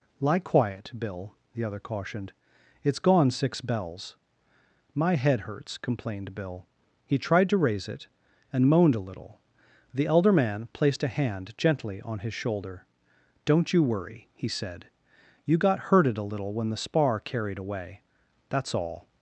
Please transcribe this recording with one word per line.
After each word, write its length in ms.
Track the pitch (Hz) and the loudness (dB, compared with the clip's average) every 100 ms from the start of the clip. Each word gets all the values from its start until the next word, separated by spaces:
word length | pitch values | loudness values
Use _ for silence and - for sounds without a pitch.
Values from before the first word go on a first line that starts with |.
| _ _ | _ _
'Lie 200 | 139 180 | 0 0
quiet, 520 | - 156 107 95 - 117 | 4 4 4 -2 -12 -8
Bill,' 380 | 110 90 101 _ _ | -6 -6 -12 _ _
the 100 | 117 | -6
other 160 | 113 101 | -4 -6
cautioned. 520 | - 107 95 113 95 _ _ _ _ _ | -6 -6 -6 -10 -10 _ _ _ _ _
'It's 140 | 143 131 | -4 0
gone 320 | 180 185 135 | 2 4 4
six 320 | - 131 - | 2 -4 -4
bells.' 540 | 120 113 87 90 - _ _ _ _ _ _ _ _ | -4 -4 -4 -10 -16 _ _ _ _ _ _ _ _
'My 180 | 143 170 | -2 0
head 280 | 165 143 123 | 2 2 2
hurts,' 360 | - 101 - - | -2 -12 -12 -8
complained 560 | - 117 117 101 98 | -6 -4 -4 -6 -8
Bill. 320 | 101 92 90 - _ _ _ | -8 -10 -10 -16 _ _ _
He 140 | _ 139 | _ -4
tried 300 | - 170 190 | 2 2 4
to 80 | 202 | 2
raise 300 | 139 104 - | 2 0 -6
it, 200 | - - _ _ _ _ | -12 -14 _ _ _ _
and 160 | 131 131 | 2 4
moaned 280 | 160 170 | 6 6
a 120 | 113 95 | 4 -4
little. 340 | - - - _ _ _ _ _ | -12 -16 -20 _ _ _ _ _
The 140 | 127 151 | -4 4
elder 240 | 160 202 | 4 6
man 380 | 185 117 104 113 | 4 2 -4 -10
placed 300 | - 147 139 | 0 0 2
a 40 | 127 | -4
hand 460 | - 131 95 95 | -2 -2 -4 -10
gently 460 | - 160 143 110 98 | 0 2 2 -4 -8
on 180 | 110 110 | -8 -6
his 140 | 113 | -6
shoulder. 540 | - 127 104 95 90 _ _ _ _ _ _ | -6 -4 -4 -6 -14 _ _ _ _ _ _
'Don't 280 | - 156 165 | 2 2 4
you 100 | 175 | 2
worry,' 480 | 139 104 87 92 _ | 2 0 -6 -16 _
he 140 | _ 117 | _ -8
said. 400 | - 98 87 - _ _ _ _ _ | -6 -8 -10 -18 _ _ _ _ _
'You 140 | - 165 | 0 2
got 340 | 196 190 - | 2 0 4
hurted 260 | 190 139 107 | 6 6 0
a 60 | |
little 300 | 104 104 101 | -6 -6 -6
when 160 | 107 113 | -4 -4
the 80 | 110 | -4
spar 420 | - 160 143 107 | -2 0 2 0
carried 400 | - 123 104 95 | -4 -6 -4 -6
away. 400 | 95 101 90 98 _ _ _ _ _ | -6 -8 -8 -16 _ _ _ _ _
That's 260 | 139 - 107 | -4 -2 -4
all.' 320 | 85 82 _ _ | -4 -10 _ _